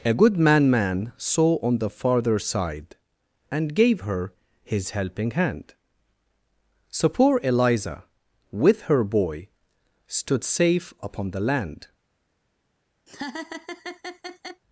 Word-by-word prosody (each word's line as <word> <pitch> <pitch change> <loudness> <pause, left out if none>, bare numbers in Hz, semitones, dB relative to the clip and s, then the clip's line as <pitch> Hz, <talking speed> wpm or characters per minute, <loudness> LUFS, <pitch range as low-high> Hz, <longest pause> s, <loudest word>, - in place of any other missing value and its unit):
A 115 -1 +2
good 215 +1 +6
man 150 -4 +5
man 100 -2 -1
saw 165 0 +2
on 120 0 +1
the 110 -2 -3
farther 115 0 0
side, 85 -7 -5 0.6
And 150 +1 -3
gave 230 -2 +4
her 95 -2 -5 0.3
his 100 -3 -4
helping 100 +2 -4
hand; 180 +6 -3 1.1
So - - +1
poor 260 0 +3
Eliza, 125 -3 0 0.5
with 210 - +3
her 145 -6 +2
boy, 100 -4 -2 0.6
Stood - - -2
safe 175 +1 +1
upon 100 -1 -7
the 95 - -7
land. 110 - -3
115 Hz, 105 wpm, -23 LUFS, 100-155 Hz, 1.1 s, good